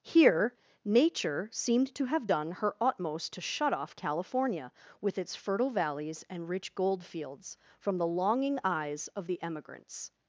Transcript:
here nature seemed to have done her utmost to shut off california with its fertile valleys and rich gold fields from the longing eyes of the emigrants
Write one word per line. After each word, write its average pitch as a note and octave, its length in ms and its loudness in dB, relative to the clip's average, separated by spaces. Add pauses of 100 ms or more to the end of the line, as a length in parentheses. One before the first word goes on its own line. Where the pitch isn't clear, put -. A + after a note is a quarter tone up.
here A#3 540 6 (280)
nature G#3 680 2
seemed B3 420 2
to C#4 120 -2
have B3+ 220 -2
done E3 280 0
her G3+ 280 -2
utmost E3+ 540 -2
to F3+ 80 -12
shut C#4+ 320 0
off D3 220 -6
california F3 760 -2 (300)
with G3 160 -2
its F3+ 180 -6
fertile A3+ 360 0
valleys D#3 580 -2
and E3+ 180 -6
rich F#3 280 -6
gold F#3 280 0
fields D#3 540 -10 (220)
from F#3+ 180 -2
the E3+ 80 0
longing A3 580 0
eyes D3+ 520 -2
of F3 140 -6
the F3 140 -4
emigrants D3+ 720 -10 (180)